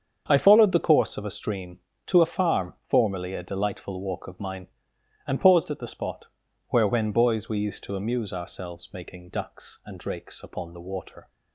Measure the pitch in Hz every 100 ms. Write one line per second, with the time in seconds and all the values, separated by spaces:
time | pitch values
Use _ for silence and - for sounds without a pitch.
0 | _ _ - 143 196 214 208 - - 147
1 | 110 - 101 - - 98 90 90 _ _
2 | - 180 165 - 180 117 87 _ _ 131
3 | 110 95 90 95 90 95 104 98 - 92
4 | 98 92 - 95 98 95 90 _ _ _
5 | _ _ - 139 185 180 - 147 117 -
6 | 95 - - _ _ _ _ 120 104 117
7 | 110 104 120 113 - 107 104 - - 98
8 | 107 123 104 92 87 - 90 87 - 92
9 | 85 90 90 101 95 - - - - 95
10 | 104 90 - - - - 87 85 87 95
11 | - - - _ _